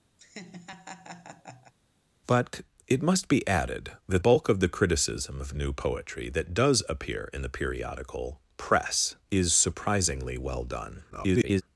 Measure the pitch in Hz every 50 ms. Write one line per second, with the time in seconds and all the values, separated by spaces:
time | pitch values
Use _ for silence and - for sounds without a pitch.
0 | _ _ _ _ - _ - 214 180 - 196 180 - - 185 180 - - 190 180
1 | - - 180 175 - - - - _ - 123 - _ - _ _ _ _ _ _
2 | _ _ _ _ _ - 123 120 127 - - - - _ _ _ _ - 135 127
3 | 147 165 190 185 - _ 143 117 - - 95 80 67 64 57 - - - - -
4 | _ - 95 90 - 117 123 - - - 110 95 92 87 - - 101 87 82 67
5 | - - 57 60 - - 67 67 67 69 69 71 71 69 69 - - 67 60 -
6 | - - - 67 60 58 69 80 - 85 90 101 123 143 135 107 - - 76 67
7 | - - 57 52 - - - 69 67 - - - 73 65 62 62 60 - - 64
8 | 69 - - 64 62 62 71 _ _ _ _ - - - 110 90 - - - -
9 | - - - _ _ _ 101 95 90 87 - - - 92 - - - 104 104 101
10 | 90 82 69 65 64 64 64 60 64 67 64 60 60 60 64 60 55 53 - -
11 | - _ - - - 98 92 92 - - 101 95 - _ _